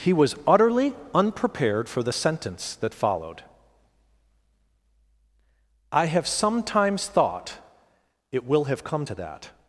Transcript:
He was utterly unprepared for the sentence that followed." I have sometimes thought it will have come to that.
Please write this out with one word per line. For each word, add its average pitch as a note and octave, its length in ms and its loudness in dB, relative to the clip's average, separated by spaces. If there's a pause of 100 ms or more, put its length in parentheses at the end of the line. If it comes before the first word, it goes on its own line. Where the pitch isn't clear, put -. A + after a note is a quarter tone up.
He F#3 100 4
was D3+ 220 4 (120)
utterly A#3 480 4 (180)
unprepared C#3 760 0
for - 140 -4
the A#2 120 -4
sentence - 640 -4
that - 180 -4
followed." E2 480 -2 (2500)
I D#3+ 140 2
have E3 220 0
sometimes G#3+ 840 0
thought A2+ 460 0 (760)
it B2 120 -4
will C#3+ 220 2
have C3+ 180 -4
come D3+ 220 -4
to A2 100 -10
that. E2 360 -12 (180)